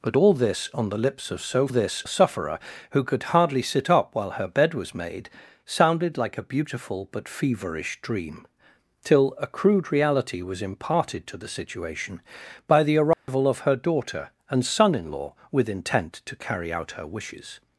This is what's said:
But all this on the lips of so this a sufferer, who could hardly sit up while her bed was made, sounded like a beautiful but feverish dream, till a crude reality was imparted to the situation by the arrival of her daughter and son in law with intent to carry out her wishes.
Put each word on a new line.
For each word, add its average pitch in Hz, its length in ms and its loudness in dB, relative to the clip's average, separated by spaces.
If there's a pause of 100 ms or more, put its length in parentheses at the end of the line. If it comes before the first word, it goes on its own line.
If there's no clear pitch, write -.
But 123 160 0
all 190 180 8
this 120 400 0
on 113 160 -2
the 101 80 -2
lips 120 320 -2
of - 120 -6
so 131 260 0
this 120 360 0
a - 60 -12
sufferer, 82 520 2 (320)
who 139 100 2
could - 320 -2
hardly 156 280 4
sit - 280 -2
up 170 240 4
while 101 180 -4
her 98 160 -4
bed 156 260 2
was 98 200 -6
made, 85 360 -8 (360)
sounded 165 500 2
like 117 220 -4
a 101 60 -8
beautiful 123 680 -6
but - 180 -10
feverish 92 720 -4
dream, 82 460 -6 (560)
till 139 360 6
a 139 80 -6
crude 196 460 2
reality 143 500 0
was 92 200 -6
imparted 101 640 -2
to - 120 -14
the 85 100 -14
situation 82 760 -10 (460)
by 156 160 8
the 151 140 4
arrival 139 500 2
of 131 120 0
her 139 160 2
daughter 123 540 -4 (180)
and 127 160 2
son 208 300 4
in 82 160 -4
law 73 240 -8 (160)
with 127 180 2
intent 95 580 -2
to - 100 -12
carry 87 360 -6
out 82 200 -6
her 82 140 -10
wishes. - 540 -12 (180)